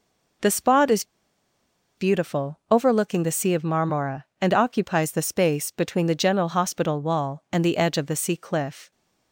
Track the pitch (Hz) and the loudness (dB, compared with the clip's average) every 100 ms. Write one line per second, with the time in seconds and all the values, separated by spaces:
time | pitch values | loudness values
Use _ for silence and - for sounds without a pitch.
0 | _ _ _ _ 202 - - 262 285 214 | _ _ _ _ -2 0 2 4 4 2
1 | - _ _ _ _ _ _ _ _ _ | -2 _ _ _ _ _ _ _ _ _
2 | 185 185 165 151 139 151 _ 226 262 220 | 0 0 -2 -4 -6 -10 _ 2 4 2
3 | 214 180 165 - 190 175 165 160 160 147 | 0 -2 -2 0 0 0 0 0 0 -2
4 | 139 139 - _ 185 185 240 - 185 170 | -4 -8 -14 _ 0 2 2 0 -2 -2
5 | 156 - - - 175 147 - - 170 185 | 0 -2 -4 0 0 0 -6 -4 -2 0
6 | 170 160 185 196 170 175 180 - 160 147 | 0 2 2 2 0 0 -2 -2 -2 -2
7 | 151 165 139 139 _ 175 170 - 170 165 | -2 -2 -2 -8 _ 0 0 2 0 0
8 | 143 156 - 170 - 165 139 - - _ | -4 -4 -4 -6 -4 -4 -4 -10 -20 _
9 | _ _ _ | _ _ _